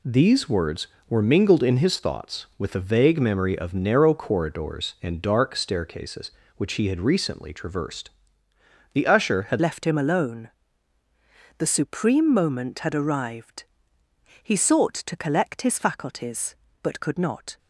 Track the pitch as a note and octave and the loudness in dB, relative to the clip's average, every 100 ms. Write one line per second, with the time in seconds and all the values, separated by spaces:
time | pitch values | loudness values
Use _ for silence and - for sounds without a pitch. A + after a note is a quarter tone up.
0 | - A#2+ F#3 C4+ - G2+ D#2+ E2 - _ | 2 4 6 4 2 0 0 -4 -10 _
1 | _ A#2 G#2+ D#3+ G#3 E3 B2+ B2 F3+ - | _ 2 4 6 6 6 4 2 2 0
2 | - B1+ - - - _ G2 G2 F#2 A2+ | -4 -6 -10 -14 -14 _ -4 -4 0 4
3 | C#3+ E3 A#2 G2 F#2+ F#2 F2 F#2 G2 B2 | 4 4 2 2 0 -2 -4 -2 2 4
4 | D#3 D3+ - G2 D#2 D#2+ D#2 - - - | 4 2 -2 -2 -2 -6 -8 -8 -10 -8
5 | F2+ E2 G2+ A2 C3 - - F#2 E2 - | -8 -4 0 2 0 -4 -4 -4 -4 -10
6 | - - - _ _ _ G2 - G2+ F2+ | -12 -14 -16 _ _ _ -6 -2 -2 0
7 | G#2 F#3+ - - D#2 D2+ F2+ F2+ D2 - | 0 0 -2 -10 -14 -12 -8 -6 -8 -12
8 | - _ _ _ _ _ _ _ _ C#3 | -18 _ _ _ _ _ _ _ _ -2
9 | C#3+ G#3 - F#2+ G2+ A#2+ E3 - E3 D#3 | 2 2 2 -2 0 0 0 -2 -2 0
10 | C#3 F#3 C3+ A#2 A2+ _ _ _ _ _ | 0 0 -2 -6 -16 _ _ _ _ _
11 | _ _ _ _ - _ D#3+ - C#3+ - | _ _ _ _ -20 _ -2 0 -2 0
12 | A3 C#4 D#4+ A3+ E3 B2+ B2 - D#3+ D3+ | 2 4 4 4 2 -2 -6 -6 -4 -2
13 | D3 C#3+ A#2+ A#2 - - - _ _ _ | 0 -2 -4 -10 -16 -20 -20 _ _ _
14 | _ _ _ - - G#3 - D#4 G3 - | _ _ _ -20 -2 0 4 4 2 -2
15 | - F3 D#3 D#3 A3 - B3+ - - - | -10 -8 -2 0 0 -2 -4 0 -2 -2
16 | C3 - - A3+ - - _ _ D#3 - | -12 -10 -10 -8 -10 -12 _ _ -6 -4
17 | - D#3 F3 G#2+ - - | -6 -2 -4 -4 -12 -18